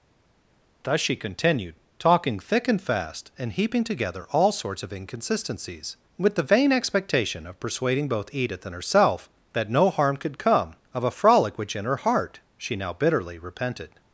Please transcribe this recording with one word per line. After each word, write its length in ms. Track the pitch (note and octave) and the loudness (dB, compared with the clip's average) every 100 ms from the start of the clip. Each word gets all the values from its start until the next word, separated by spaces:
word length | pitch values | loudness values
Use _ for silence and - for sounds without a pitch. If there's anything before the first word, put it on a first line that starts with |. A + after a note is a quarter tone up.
| _ _ _ _ _ _ _ _ | _ _ _ _ _ _ _ _
Thus 160 | - D#3 | -2 -2
she 160 | - B2 | 0 -4
continued 600 | G#2+ F2+ E3 C#3+ F2 - _ _ | -6 0 0 0 -4 -14 _ _
talking 420 | E3 F3 C#3+ G2+ | 4 4 2 -4
thick 280 | - A3+ A#3+ | -2 0 2
and 140 | G#3 | -2
fast, 480 | - G#2+ D#2+ - - - | 0 -2 -2 -10 -18 -8
and 140 | A#2+ | -6
heaping 320 | F#2+ A3 A#3+ | -2 0 0
together 420 | A3+ E3 G2 F2+ - | -2 -2 -4 -4 -2
all 200 | D3+ F#3+ | 2 2
sorts 300 | G3+ G2+ G2 | 2 -6 -8
of 100 | G2 | -8
inconsistencies, 1040 | G2 F#2+ A#2 - G#3+ - A2 - E2 - - _ - | -10 -10 -10 -4 -4 -4 -8 -8 -12 -12 -14 _ -2
with 160 | G3 | 0
the 80 | G3+ | 0
vain 300 | C3+ A3 C#4+ | 2 4 4
expectation 760 | C4+ - G3 F#3+ C#3+ G#2 E2 D#2+ | 2 0 -4 0 0 0 -4 -12
of 140 | - | -8
persuading 480 | A#2 - B2+ C3 D3 | -8 -2 0 0 0
both 260 | A2+ G2 | -2 -4
Edith 320 | C#3+ B2 F#2 G2 | -4 -4 -4 -8
and 80 | |
herself 560 | F2 - G3 E3+ F2+ - _ _ | -8 2 4 4 2 -8 _ _
that 180 | A#2+ G#2+ | -4 0
no 220 | B2+ F#3 | 4 4
harm 260 | - C#3 C#3 | 4 2 2
could 220 | D#3 C3+ | -6 -2
come 340 | A3 F#3 E2+ - _ | 2 2 2 -10 _
of 100 | B2+ | -4
a 80 | A#2+ | -4
frolic 460 | - G#3 A#3 G#2+ - | 4 6 6 4 -2
which 180 | G#2 | -6
in 80 | G#2+ | -4
her 140 | G#2+ C3+ | -2 0
heart 420 | A3+ B3 F2 - _ _ | 0 0 -2 -10 _ _
she 200 | - G#2 | -6 -4
now 160 | F#2+ | -4
bitterly 440 | E2 D#3 D3 F2 E2+ | 0 2 2 -2 -10
repented. 640 | F2 - B2+ A#2+ D#2+ _ _ | -12 -6 -6 -6 -12 _ _